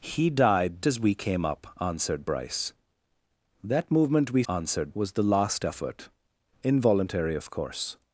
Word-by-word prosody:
"He 160 +2 0
died 90 - +3
as 135 -6 +2
we 105 -3 +3
came 95 -4 -2
up," 75 -2 -4
answered 85 -3 -2
Bryce. 60 -1 -3 0.9
"That 150 - -1
movement 150 -4 +4
we 130 -1 +4
answered 80 -4 -2
was 100 -2 -3
the 105 - 0
last 100 0 +2
effort - - -6 0.5
involuntary, 100 - +2
of 75 - -7
course. - - -5
100 Hz, 140 wpm, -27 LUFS, 90-135 Hz, 0.9 s, movement